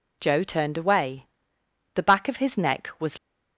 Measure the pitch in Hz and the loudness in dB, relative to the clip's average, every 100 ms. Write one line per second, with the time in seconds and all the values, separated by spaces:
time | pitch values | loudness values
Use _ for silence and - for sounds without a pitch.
0 | _ _ - 147 190 165 147 151 170 202 | _ _ 0 0 0 -2 -2 -2 0 0
1 | 135 135 - _ _ _ _ _ _ - | 0 -10 -18 _ _ _ _ _ _ 0
2 | 170 196 - 254 269 - 156 - - - | 4 4 2 -2 -2 0 -2 -2 -8 -6
3 | 160 - _ _ _ | -6 -6 _ _ _